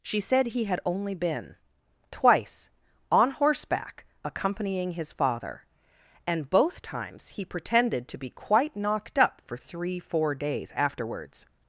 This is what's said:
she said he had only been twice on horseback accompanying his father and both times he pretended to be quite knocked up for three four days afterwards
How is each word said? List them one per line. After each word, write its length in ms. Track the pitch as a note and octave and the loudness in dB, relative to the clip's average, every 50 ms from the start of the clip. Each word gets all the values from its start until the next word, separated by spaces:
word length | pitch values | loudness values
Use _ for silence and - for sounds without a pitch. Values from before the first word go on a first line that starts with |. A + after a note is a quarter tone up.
she 180 | _ - - G#3+ | _ -2 -2 -2
said 280 | G3+ - C4 C4 C4 | 2 2 2 2 2
he 180 | A#3+ G#3+ B3 A3 | 0 0 -2 0
had 140 | G3+ F#3+ - - | 0 -2 -2 -2
only 300 | F3 F3 G3 G3+ G3+ G3 | -2 -4 -2 -4 -6 -4
been 400 | E3 F3 E3+ D3+ B2 F#2+ C#2 - _ _ _ _ _ _ _ _ _ _ _ | -2 -2 -2 -2 -2 -6 -10 -18 _ _ _ _ _ _ _ _ _ _ _
twice 600 | - - - B3 G3+ C3 G#2 - - - - - _ _ _ _ _ _ _ _ | -8 4 6 6 6 6 4 -4 -6 -6 -8 -10 _ _ _ _ _ _ _ _
on 200 | D#3+ F#3+ A#3 C#4 | 4 6 6 4
horseback 720 | C4 - C#4+ D4+ D4 - - _ - C3+ - - - - - _ _ _ - | 2 2 2 2 2 2 0 _ -2 -2 -2 -10 -16 -18 -20 _ _ _ -8
accompanying 680 | D3 - - - G3 G3+ - G#3 G3 F#3+ F#3 F3+ F3+ | -8 -6 -2 -2 -2 -2 -2 -4 -2 -2 -2 -2 -2
his 200 | E3+ E3+ D#3+ - | -4 -4 -6 -6
father 540 | - - D3+ C3 A#2+ A#2 - D#2+ A#1+ - _ _ _ _ _ _ _ _ _ _ _ _ _ | 0 2 2 2 2 0 -6 -10 -10 -12 _ _ _ _ _ _ _ _ _ _ _ _ _
and 220 | - E3+ E3 D3 C3+ | -2 -2 -2 -2 4
both 320 | - G3 C#4 F4 - - | 4 4 4 4 0 -8
times 480 | - - - B2 G#2 F#2 - - - - | -14 -8 -8 -6 -8 -8 -8 -8 -8 -8
he 160 | - - F#3 | -6 -8 -8
pretended 640 | _ - E3+ - - A3+ A#3 B3 A#3 D3+ B2 B2 | _ -8 -8 -4 2 2 4 4 4 0 -2 -4
to 100 | - - | -6 -10
be 120 | C#3+ C3+ B2+ | -8 -8 -10
quite 460 | _ - - - G#3 A3+ D4 D4+ _ | _ -14 0 2 4 4 4 2 _
knocked 420 | G#3 G3+ G#3 G#3+ G#3+ _ - _ | -4 -2 -2 -2 -2 _ -4 _
up 240 | C#4 B3 - - - | 2 2 2 2 -10
for 160 | _ - - | _ -12 -12
three 440 | B2 - - - E3+ F3 F3+ F3+ F3 | -12 -10 -14 -8 -6 -4 -4 -4 -6
four 340 | - - - D#3+ D#3 D3+ C#3+ | -8 -2 0 0 0 0 0
days 380 | C3+ D3 D3+ C#3 A2 D#2+ - | -2 -2 -2 -2 -2 -4 -6
afterwards 760 | - B2 C#3+ C#3 - - A#2 A2+ A2 F2+ D2+ C#2+ - - - _ _ _ _ | -2 0 -2 0 0 -4 -6 -6 -6 -8 -10 -10 -10 -10 -10 _ _ _ _